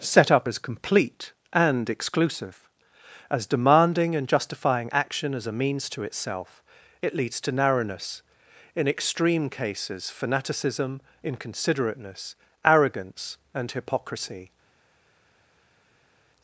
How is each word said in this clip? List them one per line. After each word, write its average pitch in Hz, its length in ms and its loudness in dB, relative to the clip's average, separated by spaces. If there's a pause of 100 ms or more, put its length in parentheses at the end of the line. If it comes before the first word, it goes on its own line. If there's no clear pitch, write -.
Set - 280 6
up 135 180 4
as 113 140 -4
complete - 720 0 (200)
and 135 380 2
exclusive, 117 640 -2 (800)
as 120 160 -4
demanding 160 640 6
and 139 140 -2
justifying 131 640 0
action 143 420 -2
as 113 120 -6
a 110 80 -4
means 135 340 -2
to - 160 -8
itself, - 580 -8 (400)
it 175 140 -2
leads 127 240 -2
to - 100 -4
narrowness; 127 720 0 (540)
in 147 120 0
extreme 165 600 0
cases 101 600 -8
fanaticism, 135 920 -4 (240)
inconsiderateness, 120 1080 -4 (320)
arrogance 131 720 2 (160)
and 123 180 -6
hypocrisy. 113 800 -8 (1900)